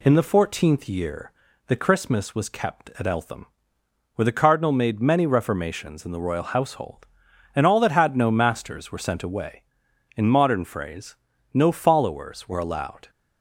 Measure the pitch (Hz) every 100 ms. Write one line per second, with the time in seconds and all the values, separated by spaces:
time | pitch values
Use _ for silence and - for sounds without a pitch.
0 | 139 151 160 202 202 - 170 143 - 95
1 | 82 73 - _ _ _ - 123 - 190
2 | - 113 - 110 104 - - - - -
3 | 95 85 - - - _ _ _ _ _
4 | _ - 113 - 156 156 160 131 120 107
5 | 127 170 165 127 - 95 82 - 78 76
6 | 87 85 87 85 87 127 135 - - -
7 | - _ _ _ _ 139 156 214 233 151
8 | 156 131 117 113 120 117 - 73 - 98
9 | - 85 90 98 78 - _ _ _ _
10 | _ - 107 135 139 101 85 78 73 82
11 | - - _ _ _ 127 165 165 165 160
12 | 110 71 71 - - 90 85 78 65 -
13 | - _ _ _